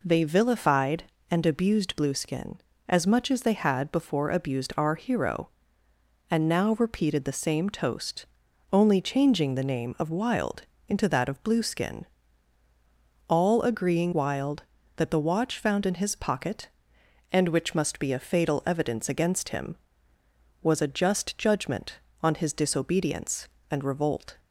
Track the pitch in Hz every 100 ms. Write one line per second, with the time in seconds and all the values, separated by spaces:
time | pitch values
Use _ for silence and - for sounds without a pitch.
0 | 180 165 156 175 240 233 151 139 135 165
1 | - _ _ 170 165 147 185 214 190 -
2 | 147 139 - 131 - - _ _ - 180
3 | 175 240 - 254 233 214 151 131 147 170
4 | - 143 147 180 147 135 127 - 151 160
5 | - 247 113 58 - _ _ _ _ _
6 | _ _ _ 165 160 170 208 220 226 -
7 | 156 147 139 - - 156 190 - 135 -
8 | - - - _ _ _ _ 196 214 196
9 | - 262 277 202 143 131 135 127 120 -
10 | 156 165 233 202 73 - - _ _ 202
11 | 196 139 123 143 - 226 214 - 120 -
12 | - _ _ _ _ _ _ _ _ _
13 | _ _ - 165 185 233 247 220 180 170
14 | 175 165 143 139 139 147 - _ _ -
15 | 160 160 151 190 254 - 214 202 196 180
16 | 202 - - 131 165 220 - _ _ _
17 | _ _ _ 185 180 165 - 170 147 -
18 | 139 123 - 175 165 147 - 170 143 113
19 | - 139 170 185 - 95 65 - _ _
20 | _ _ _ _ _ _ 165 156 147 -
21 | 185 208 - - 220 208 - 123 - -
22 | _ _ 160 156 156 - 147 143 131 185
23 | 170 82 - - - _ _ 143 139 139
24 | 147 - - - _